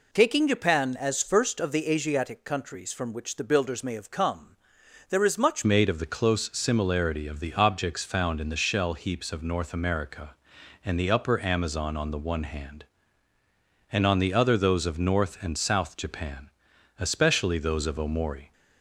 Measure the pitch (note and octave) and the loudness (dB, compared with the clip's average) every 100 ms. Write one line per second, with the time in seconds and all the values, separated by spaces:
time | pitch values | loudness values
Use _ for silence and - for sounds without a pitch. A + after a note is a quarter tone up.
0 | _ - A#3+ D4 D4+ B3+ F3 D#3 C3 B2+ | _ 4 4 4 2 2 2 2 2 -2
1 | C#3 C3+ - G3 B3 - D#3 D#3 D#3 D#3 | -2 -2 2 2 2 -4 -2 -2 0 -2
2 | D3 C#3+ B2+ A2+ - C#3+ - C3+ F2+ - | 0 -2 -2 -8 -6 -6 -6 -12 -12 -8
3 | B2 A2+ - - A#2 D3 C3 B2 C3 A2 | -6 -6 -8 -8 2 2 2 -6 -6 -8
4 | - - F#3 F2+ D2 _ _ _ - - | -8 0 0 0 -14 _ _ _ -20 -20
5 | _ F#3+ G3+ G3+ C#4+ - G#2 G#2 G2+ D#2+ | _ 2 2 2 0 2 4 6 4 0
6 | E2 - A2+ A2 - - - A#2 F#2 F2+ | -4 0 2 2 -2 -4 0 2 2 2
7 | E2+ D2+ D2+ D2+ D#2+ G2 G#2+ F#2 - - | 0 -2 -6 -6 -6 2 2 2 -4 -6
8 | - F#2+ F2 D#2+ D2+ D#2+ - G#2 F2 D#2+ | -4 -2 0 -2 -4 -2 0 0 -2 -2
9 | G2 E2+ - D#2+ D#2+ E2+ E2+ F2 F2 E2 | -4 -4 -6 -6 -4 -4 -4 -2 -2 -2
10 | D2+ - D2+ - _ - - - G2 F2 | -4 -12 -16 -18 _ -20 -20 -10 -2 0
11 | F2+ A#2 - A#2 G2 F2+ E2+ D#2 D2+ D2+ | 2 2 2 0 2 0 0 -2 -2 -2
12 | D2+ D2+ D#2 E2 D2 D2+ C#2 D2 - _ | -4 -4 -4 -4 -4 -8 -12 -16 -20 _
13 | _ _ _ _ _ _ _ _ _ G#2 | _ _ _ _ _ _ _ _ _ 2
14 | G2 F#2+ F#2+ G2+ B2+ A2+ F#2+ F#2 E2+ D#2 | 4 4 2 4 4 4 4 2 0 0
15 | F2+ G2 G2 - F#2 D#2+ - G2+ E2 - | 2 2 0 -4 -6 -4 0 0 -2 -8
16 | F2 - D2+ C#2 D2 _ _ _ _ - | -10 -8 -10 -10 -16 _ _ _ _ -8
17 | F2 - D#3 - F#2+ E2+ D2+ D#2+ D2+ D2 | -6 2 2 4 0 0 0 0 -2 -2
18 | D2+ D#2+ D#2+ C#2+ D2 _ _ _ | -2 -2 -2 -6 -14 _ _ _